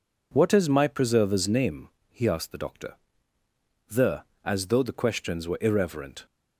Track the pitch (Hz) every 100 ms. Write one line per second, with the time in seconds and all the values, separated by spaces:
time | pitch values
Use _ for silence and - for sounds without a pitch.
0 | _ _ _ - 175 208 165 139 143 -
1 | 123 113 101 101 92 120 131 71 107 _
2 | _ - 117 82 - - 71 _ - -
3 | _ _ _ _ _ _ _ _ _ 110
4 | 117 73 _ _ - 98 92 120 123 -
5 | 120 - - 85 82 87 113 104 90 76
6 | 69 - - _ _